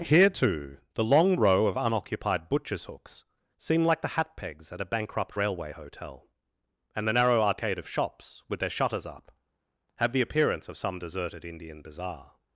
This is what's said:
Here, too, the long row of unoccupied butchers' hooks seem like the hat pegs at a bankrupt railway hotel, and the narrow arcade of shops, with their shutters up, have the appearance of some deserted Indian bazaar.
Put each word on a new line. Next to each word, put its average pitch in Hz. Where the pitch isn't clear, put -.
Here, 175
too, 73
the 113
long 160
row 104
of 98
unoccupied 107
butchers' 143
hooks -
seem 165
like 165
the 147
hat -
pegs 82
at 90
a 95
bankrupt 107
railway 90
hotel, 73
and 107
the 110
narrow 120
arcade 101
of 90
shops, -
with 101
their 95
shutters 117
up, 73
have 120
the 131
appearance 117
of 85
some 92
deserted 85
Indian 80
bazaar. 76